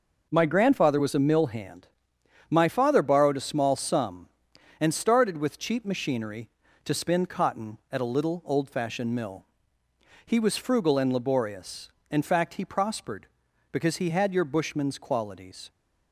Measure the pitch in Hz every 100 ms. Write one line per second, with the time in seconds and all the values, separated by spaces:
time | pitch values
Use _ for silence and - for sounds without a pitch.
0 | _ _ _ 160 165 175 247 269 160 143
1 | 139 151 143 156 151 104 95 87 _ _
2 | _ _ _ _ _ 160 165 - 277 269
3 | 139 143 147 139 - 151 139 135 - 160
4 | 113 90 85 _ _ _ _ _ 156 151
5 | - 240 233 160 147 - - 233 202 180
6 | - 120 107 107 120 _ _ _ - 143
7 | - 175 180 - 156 123 110 107 _ 131
8 | 120 127 160 175 - 143 139 131 117 -
9 | 117 120 107 92 _ _ _ _ _ _
10 | _ - - 233 220 - - 247 156 139
11 | 131 127 123 131 107 98 - - - _
12 | _ 151 - 175 170 - 190 - 202 214
13 | - 98 _ _ _ _ _ - 165 -
14 | 180 170 202 185 151 156 147 151 139 -
15 | - 123 104 92 92 - - _ _ _
16 | _